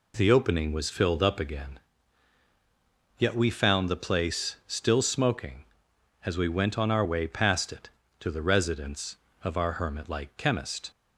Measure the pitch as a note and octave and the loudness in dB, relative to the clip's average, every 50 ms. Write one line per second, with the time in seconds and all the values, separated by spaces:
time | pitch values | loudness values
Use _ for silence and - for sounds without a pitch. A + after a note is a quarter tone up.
0 | _ _ - - G2 G2+ A#2+ C3+ C3 - F2 E2 D#2 D#2 D2+ D#2 D2 - - - | _ _ -2 2 6 6 6 6 6 2 0 0 -2 -2 -2 -4 -4 -6 0 2
1 | G2+ F2 E2+ D2 F#2 G2+ G2 - E2 D2 D2+ C#2+ C#2 C#2 C2+ - _ _ _ _ | 2 2 4 4 4 2 2 0 -8 -6 -6 -10 -10 -12 -14 -18 _ _ _ _
2 | _ _ _ _ _ _ _ _ _ _ _ _ _ _ _ _ _ _ _ _ | _ _ _ _ _ _ _ _ _ _ _ _ _ _ _ _ _ _ _ _
3 | _ _ _ _ A#2+ A2+ A2+ A#2+ A#2 A#2 - - - G#2 G2 F#2+ F#2+ F2 F2+ F2 | _ _ _ _ 0 0 2 2 2 2 2 4 4 4 4 4 2 0 -2 -4
4 | - - G2 F2 E2+ E2 - - - - - _ _ - - - - A#2 A2+ C3 | -2 -2 0 0 0 0 -2 -4 -8 -8 -10 _ _ -10 -10 -2 2 2 2 2
5 | B2+ - - - C3 B2 A2+ - - C#2+ C2 C2+ - _ _ _ _ _ _ _ | 2 0 0 2 2 0 0 -2 -8 -14 -14 -16 -20 _ _ _ _ _ _ _
6 | _ _ _ _ - G#2 E2 F2+ F2 E2+ E2 F#2 G2 G#2 - A2+ A2 A2 A2 A2 | _ _ _ _ -6 -4 -2 0 -2 0 0 0 0 0 0 0 0 0 2 0
7 | G#2 E2+ E2 E2 E2 D#2 - - A2+ G2+ F#2 - - - - - - - _ _ | 0 0 0 -2 -2 -4 -2 0 2 2 2 0 -2 -6 -10 -16 -18 -20 _ _
8 | _ _ _ _ - F2+ D#2 D#2 D#2 F2+ G2 G2+ E2+ E2 D#2+ C#2+ C#2 C#2+ D2 - | _ _ _ _ -6 -6 -4 -2 0 2 2 2 2 0 -4 -6 -6 -10 -10 -10
9 | - - - _ _ _ _ _ - F#2+ D#2 F2+ E2+ E2+ E2 - F2+ D#2+ D2 D2+ | -12 -12 -14 _ _ _ _ _ -6 -4 -2 0 -2 -2 -2 -2 -4 -4 -4 -8
10 | C#2+ - D#2+ D2+ C#2+ - _ - - D3 B2 D2+ - - - - - - _ _ | -8 -8 -8 -8 -8 -12 _ -4 -2 -2 -2 -2 -4 -8 -10 -10 -12 -16 _ _
11 | _ _ _ | _ _ _